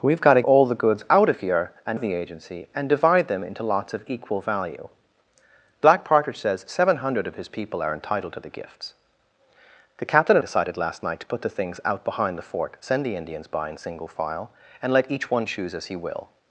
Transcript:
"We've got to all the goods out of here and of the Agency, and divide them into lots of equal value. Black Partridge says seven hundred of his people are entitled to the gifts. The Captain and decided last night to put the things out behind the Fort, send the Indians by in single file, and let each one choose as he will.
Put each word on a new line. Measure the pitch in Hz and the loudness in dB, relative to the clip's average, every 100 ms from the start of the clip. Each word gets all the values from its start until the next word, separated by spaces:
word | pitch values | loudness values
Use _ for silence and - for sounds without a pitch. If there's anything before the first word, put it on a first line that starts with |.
"We've | 135 165 | 2 4
got | 151 | 6
to | 127 | 6
all | 120 135 | 6 6
the | 131 | 6
goods | 117 113 107 - | 2 2 0 2
out | 185 202 | 4 4
of | 127 | 0
here | 95 85 90 _ - | 0 0 -2 _ -8
and | |
of | 113 | -4
the | 113 | -4
Agency, | 87 85 82 - 87 - 143 | -4 -6 -12 -12 -14 -10 -8
and | 139 | 0
divide | 143 160 180 165 | 4 4 4 2
them | 95 | -4
into | 92 101 | -4 -6
lots | 113 101 98 | -2 -2 -2
of | 104 - | -10 -8
equal | 120 - 101 | -10 -6 -4
value. | 101 104 90 67 - _ _ _ _ _ _ _ _ _ | -2 -4 -4 -8 -16 _ _ _ _ _ _ _ _ _
Black | 151 170 | 6 6
Partridge | - 151 147 113 | 4 4 4 -4
says | 107 95 - | -2 -2 -4
seven | - 180 151 | 0 2 2
hundred | 135 117 87 | 0 -2 -4
of | 98 | -8
his | 87 | -10
people | - 101 90 | -8 -6 -4
are | 78 | -4
entitled | 90 - 104 90 | -4 -4 -4 -4
to | - | -12
the | 76 | -14
gifts. | - - _ - _ _ _ _ _ _ _ _ _ _ - | -14 -16 _ -20 _ _ _ _ _ _ _ _ _ _ -12
The | - | 2
Captain | 151 160 190 | 2 6 4
and | |
decided | - 101 85 87 | 4 -2 -2 -2
last | 82 - | -4 -4
night | 90 82 | -8 -8
to | - | -6
put | 120 | -6
the | 107 | -4
things | - 92 87 | -4 -6 -4
out | - 98 | -4 -4
behind | - 107 101 85 | -4 -2 -4 -4
the | - | -8
Fort, | 90 71 - | -6 -6 -8
send | - 131 | -4 -2
the | 135 | -2
Indians | 92 82 78 78 | -6 -8 -12 -8
by | 78 76 | -6 -6
in | 78 | -8
single | 90 82 82 | -12 -10 -10
file, | - 78 80 110 _ - - | -6 -6 -6 -10 _ -20 -8
and | 127 | 0
let | 131 131 | 0 0
each | 135 - | -6 -2
one | 123 | -2
choose | 110 - 90 | -2 -6 -6
as | 85 - | -8 -10
he | |
will. | 90 85 - - _ _ | -8 -8 -10 -12 _ _